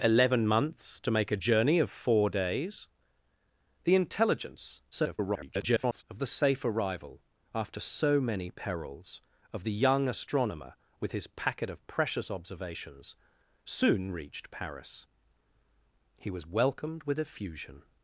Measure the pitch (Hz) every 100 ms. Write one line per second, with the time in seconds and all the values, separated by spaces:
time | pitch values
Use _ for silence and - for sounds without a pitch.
0 | 117 113 127 123 110 110 151 - - -
1 | - 110 107 101 117 110 120 170 120 -
2 | - 110 104 98 90 107 180 - - _
3 | _ _ _ _ _ _ _ _ - 185
4 | 175 - 220 160 69 65 - - _ -
5 | 147 - 98 92 76 - 90 117 127 -
6 | - 104 135 - 143 135 120 107 98 90
7 | 73 65 _ _ _ 113 107 - - -
8 | 147 147 127 101 90 - 110 87 73 71
9 | - - _ _ _ 104 101 104 131 139
10 | 135 - - 143 120 82 65 - _ _
11 | 104 107 - - - - 101 85 - -
12 | 147 - - 95 85 90 90 82 80 69
13 | - - _ _ _ _ - - 254 107
14 | 95 85 73 - - - 87 69 - -
15 | - _ _ _ _ _ _ _ _ _
16 | _ _ 104 90 82 98 131 - 156 160
17 | 143 143 151 - 95 78 - 69 _ _